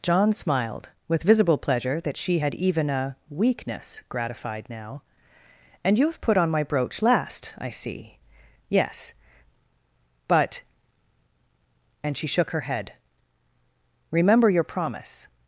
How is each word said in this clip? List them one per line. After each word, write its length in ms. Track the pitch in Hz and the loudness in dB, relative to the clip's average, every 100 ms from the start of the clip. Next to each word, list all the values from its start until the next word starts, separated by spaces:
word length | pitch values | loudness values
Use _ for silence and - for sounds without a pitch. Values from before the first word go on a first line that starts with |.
John 300 | - 175 214 | 2 2 4
smiled, 560 | 208 - 131 113 64 - _ - | 2 0 -2 -2 -8 -12 _ -4
with 160 | 165 | 0
visible 340 | 175 220 170 147 | 4 6 6 2
pleasure 420 | - 123 127 151 | 2 0 0 -2
that 160 | 156 - | -4 -4
she 220 | - 170 | 0 0
had 180 | 147 | 0
even 340 | - 185 160 147 | 0 0 0 0
a 280 | 135 135 135 _ | -2 -4 -8 _
"weakness" 720 | 147 240 247 - 104 - - _ | 0 0 0 -6 -6 -6 -6 _
gratified 600 | 123 117 117 120 110 107 | -6 -6 -6 -8 -8 -10
now. 340 | 113 107 139 _ _ _ _ _ _ _ _ | -12 -10 -12 _ _ _ _ _ _ _ _
"And 120 | 190 208 | 0 2
you 100 | 311 | 2
have 140 | 330 | 0
put 160 | - 196 | 0 2
on 140 | 165 | 2
my 120 | 160 | 0
brooch 380 | 147 139 123 - | 0 0 -2 0
last, 540 | 226 220 - - - - | 2 2 0 -6 -6 -10
I 140 | 127 | -6
see." 480 | - 117 - 110 _ _ - - _ _ | -4 -4 -8 -12 _ _ -20 -20 _ _
"Yes; 440 | 190 - - - _ _ _ _ _ _ _ _ _ _ _ - | 0 0 -4 -10 _ _ _ _ _ _ _ _ _ _ _ 2
but" 360 | 170 - - _ _ _ _ _ _ _ _ _ _ _ _ _ _ | 2 2 -2 _ _ _ _ _ _ _ _ _ _ _ _ _ _
and 140 | 151 143 | -6 -4
she 100 | 151 | -2
shook 240 | - 165 | 0 0
her 100 | 160 | -4
head 320 | 139 120 101 - _ _ _ _ _ _ _ _ _ _ _ | -4 -6 -6 -16 _ _ _ _ _ _ _ _ _ _ _
"remember 400 | 165 180 233 226 | 2 4 6 6
your 140 | 175 | 4
promise!" 640 | 160 - 156 98 - - - _ | 0 -4 -4 -6 -10 -12 -12 _